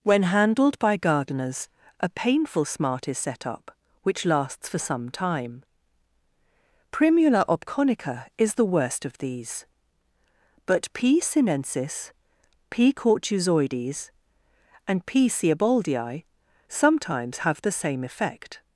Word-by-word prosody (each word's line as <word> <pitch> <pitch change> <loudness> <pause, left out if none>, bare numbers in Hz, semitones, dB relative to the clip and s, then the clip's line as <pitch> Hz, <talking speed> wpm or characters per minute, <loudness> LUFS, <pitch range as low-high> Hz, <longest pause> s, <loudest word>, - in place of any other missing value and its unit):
When 200 -2 +5
handled 215 +9 +4
by 210 -3 +3
gardeners 140 -6 -2 0.3
a 180 - -1
painful 245 - 0
smart 130 -1 -3
is 140 - -4
set - - -5
up - - -9 0.3
which 195 0 -2
lasts 145 -6 0
for 180 - -4
some 120 -4 -4
time. 135 -9 -4 1.3
Primula 310 -7 +5
obconica 170 - -1
is 220 -1 +2
the 235 - +4
worst 160 - 0
of 140 - -10
these, 125 -4 -8 1.0
but - - 0
P. 265 +6 +4
sinensis, 150 - -1 0.6
P. 245 +3 +5
cortusoides, 170 - 0 0.8
and 190 -2 -1
P. 260 -1 +3
Sieboldii 160 - 0 0.4
sometimes 285 - +1
have 155 -2 0
the 210 - -1
same 140 -8 -3
effect. 125 - -7
175 Hz, 110 wpm, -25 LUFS, -, 1.3 s, When